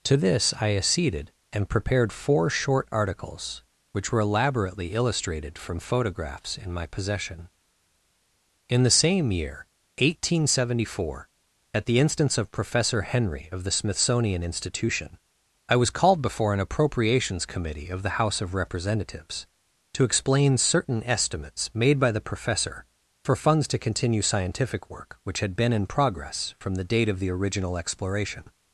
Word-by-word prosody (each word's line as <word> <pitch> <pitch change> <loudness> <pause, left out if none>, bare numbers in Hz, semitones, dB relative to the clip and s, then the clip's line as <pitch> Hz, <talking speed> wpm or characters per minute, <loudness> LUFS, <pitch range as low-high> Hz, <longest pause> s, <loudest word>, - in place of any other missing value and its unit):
To 140 - +5
this 95 -9 +4
I 110 - +1
acceded 105 - +1 0.2
and 100 -2 -3
prepared 120 0 +2
four 145 +9 +2
short 135 -2 +1
articles, 85 - -4 0.3
which 100 -1 -4
were 115 - +3
elaborately 105 -5 0
illustrated 85 -10 -2
from 85 0 -8
photographs 120 -5 -4
in 90 - -10
my 85 -1 -6
possession. 95 -4 -6 1.2
In 125 +1 +3
the 125 - +5
same 160 - +6
year 80 -6 -5 0.3
eighteen 155 +2 +2
seventy 120 -4 +1
four - - -6 0.4
at 105 - -1
the 120 0 +4
instance 150 -2 +3
of 110 - -4
Professor - - 0
Henry 110 -8 -2
of 90 0 -8
the 95 - -5
Smithsonian 105 -2 +2
Institution, 85 0 -4 0.5
I 120 - +6
was 120 -3 +4
called 180 -2 +5
before 110 -4 -1
an 100 - 0
appropriations 115 - +1
committee 80 -3 -8
of 90 +1 -6
the 100 -1 -2
House 110 -3 +1
of 95 -2 -5
Representatives 95 +2 -4 0.5
to - - +3
explain 135 +2 +4
certain 130 -6 +3
estimates 120 -4 -1
made 135 +6 +4
by 130 -3 +4
the 110 -1 -3
Professor - - -3 0.4
for - - +2
funds 155 -3 +3
to - - -1
continue 110 0 0
scientific 95 -3 -1
work - - -16
which - - -4
had 100 -3 -4
been 120 0 +3
in 100 -3 0
progress 140 +6 -1
from 95 -1 -5
the 95 -1 -5
date 115 0 +2
of 95 -3 -4
the 95 -1 -2
original 95 -1 -2
exploration. 95 +3 -4
105 Hz, 150 wpm, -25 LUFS, 95-125 Hz, 1.2 s, same